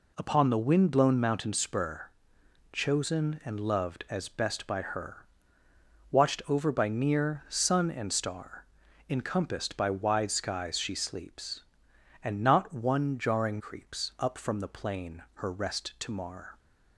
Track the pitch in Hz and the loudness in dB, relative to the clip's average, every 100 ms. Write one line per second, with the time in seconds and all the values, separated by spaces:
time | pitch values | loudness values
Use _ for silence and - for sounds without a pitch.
0 | _ - - 151 139 113 117 175 185 135 | _ -10 2 4 6 4 6 6 6 6
1 | 131 131 117 110 113 - - 104 82 80 | 6 6 2 0 -2 -2 -2 -2 -2 -6
2 | - _ _ _ _ _ _ - - 147 | -14 _ _ _ _ _ _ -4 0 0
3 | 139 160 151 151 - 104 107 101 90 - | 2 0 0 -2 -6 -2 2 2 0 -6
4 | - 101 - - 110 - - 95 87 92 | -6 -6 -6 -2 -2 -2 -4 -4 -4 -8
5 | 87 - - _ _ _ _ _ _ _ | -8 -14 -20 _ _ _ _ _ _ _
6 | - 131 143 - - 143 151 127 107 110 | 2 4 4 2 -2 0 2 2 0 2
7 | 143 147 151 151 - - - 180 170 131 | 2 2 0 -4 -6 -2 2 2 2 -2
8 | 101 - - 90 - - - _ - - | -4 -2 -4 -8 -14 -18 -20 _ -20 -20
9 | - 131 - 185 170 - - - 101 98 | -4 -4 0 -2 0 -4 -6 0 0 2
10 | 107 107 107 - - 92 87 - - 95 | 2 2 2 -2 -4 -4 -4 -4 -4 -4
11 | - 90 87 - - - _ _ _ _ | -6 -8 -12 -14 -12 -12 _ _ _ _
12 | _ - 120 104 120 160 185 131 123 139 | _ -8 -4 2 6 6 4 -4 0 2
13 | 143 131 117 110 110 104 - - _ - | 0 0 0 0 0 -4 -8 -16 _ -10
14 | - - 131 - - 104 92 - 110 95 | -10 -2 -4 -2 -4 -4 -6 -6 -6 -4
15 | 87 82 - - 101 90 98 - - - | -8 -12 -16 -8 -6 -4 -4 -4 -8 -10
16 | - 101 87 92 - - _ _ _ | -8 -6 -8 -10 -16 -20 _ _ _